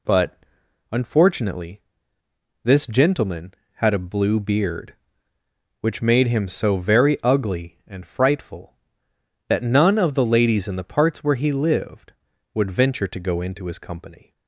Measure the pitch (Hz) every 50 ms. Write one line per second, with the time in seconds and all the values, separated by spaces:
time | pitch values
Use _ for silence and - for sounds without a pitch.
0 | _ - 101 92 90 - _ _ _ _ _ _ _ _ _ _ _ _ - 123
1 | 127 - - 147 175 190 180 - 117 101 73 90 85 85 95 _ _ _ _ _
2 | _ _ _ _ _ _ _ _ _ _ _ _ _ 117 135 147 - - 107 123
3 | 147 185 190 - 110 95 87 82 82 90 _ _ _ _ _ - 117 110 104 95
4 | 92 87 95 101 101 101 107 110 101 104 104 107 104 90 85 85 - - - _
5 | _ _ _ _ _ _ _ _ _ _ _ _ _ _ _ _ - 113 104 -
6 | 117 117 117 127 131 120 120 110 101 90 - - - 104 98 92 90 101 107 117
7 | 135 147 151 - - 123 135 143 120 104 92 85 85 85 _ _ _ _ 101 92
8 | 87 _ _ - 131 139 147 143 - - - 87 92 _ _ _ _ _ _ _
9 | _ _ _ _ _ _ _ _ _ _ 107 92 120 120 123 139 160 185 208 220
10 | 190 156 135 139 123 113 113 117 120 117 110 104 92 104 92 92 90 _ - -
11 | 151 165 - - - 147 143 120 139 147 139 139 147 165 151 101 - - - -
12 | _ - _ _ _ _ _ _ _ _ _ 110 104 95 90 110 127 135 127 -
13 | 101 92 - 95 87 92 87 87 90 92 92 - 95 87 82 - - - 87 85
14 | - - 82 - _ _ _ _ _